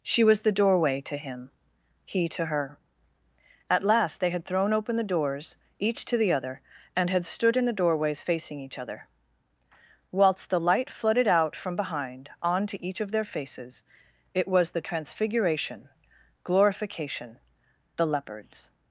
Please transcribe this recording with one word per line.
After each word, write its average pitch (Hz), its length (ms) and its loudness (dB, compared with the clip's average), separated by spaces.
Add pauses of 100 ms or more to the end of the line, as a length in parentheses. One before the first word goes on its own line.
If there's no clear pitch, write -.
She - 200 2
was 214 180 6
the 220 100 2
doorway 185 500 4
to 143 160 -6
him, 131 340 -10 (520)
he 175 260 -2
to 165 180 -4
her. 147 320 -4 (880)
At 180 140 4
last 202 360 2
they 180 120 2
had 170 120 -4
thrown 196 300 0
open 214 220 -2
the 220 160 -2
doors, 147 460 -2 (200)
each 226 280 -2
to 240 120 0
the 208 160 2
other, 135 260 -2 (360)
and 180 120 2
had 180 160 2
stood 226 320 2
in 247 100 2
the 233 140 -2
doorways 156 440 2
facing 160 360 -4
each 135 200 -10
other, 113 280 -10 (1040)
whilst 190 380 4
the 180 100 2
light 180 300 2
flooded 226 380 2
out 165 280 4
from 180 200 -6
behind 139 560 -6 (100)
on 180 240 0
to - 180 -8
each 185 160 -6
of 202 120 -4
their 220 140 -2
faces, 135 580 -8 (500)
it 180 140 0
was 180 240 2
the 165 100 -4
transfiguration, 170 1040 -4 (560)
glorification, 175 960 0 (560)
the 165 120 2
leopards. 135 640 -6 (180)